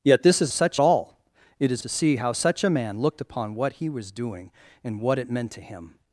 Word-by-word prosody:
Yet 140 - +6
this 180 +1 +7
is 160 -7 +1
such 170 +5 +1
all. - - +3 0.4
It 135 -2 +1
is 125 - -3
to - - -11
see 155 -4 +2
how 120 0 -2
such 170 - +1
a 200 - +3
man 115 -9 -2
looked 150 +3 -1
upon 120 -5 -7
what 135 +4 -2
he 160 - -6
was 115 -9 -9
doing, 100 -6 -9 0.3
and 110 -4 -8
what 130 +2 +1
it 125 -1 -6
meant 120 -2 -4
to - - -14
him. 85 -3 -17
125 Hz, 245 wpm, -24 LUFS, 115-150 Hz, 0.4 s, this